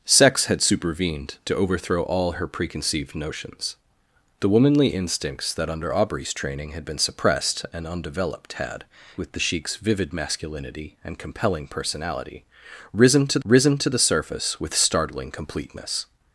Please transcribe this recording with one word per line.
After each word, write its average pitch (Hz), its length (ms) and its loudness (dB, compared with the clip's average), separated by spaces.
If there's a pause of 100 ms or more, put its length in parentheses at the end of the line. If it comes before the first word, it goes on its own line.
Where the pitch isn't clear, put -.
Sex - 400 6
had 87 180 0
supervened 82 800 0
to - 100 -2
overthrow 90 480 0
all 90 300 0
her 85 140 -4
preconceived 78 640 -4
notions. - 640 -8 (640)
The 101 100 2
womanly 135 380 6
instincts 80 680 -4
that 80 160 -2
under 80 240 -4
Aubrey's 78 400 0
training 73 380 -6
had 78 120 -10
been 76 140 -8
suppressed - 760 0
and 82 140 -8
undeveloped 82 680 -6
had, 60 320 -8 (320)
with 90 140 -8
the - 80 -8
Sheik's - 380 -4
vivid 95 360 0
masculinity 76 920 -8
and 78 140 -10
compelling 78 500 -4
personality, - 800 -8 (480)
risen 131 340 8
to 139 180 0
risen 131 340 8
to 139 120 0
the 123 100 0
surface - 600 0
with 80 140 -6
startling 73 580 0
completeness. - 760 -8 (280)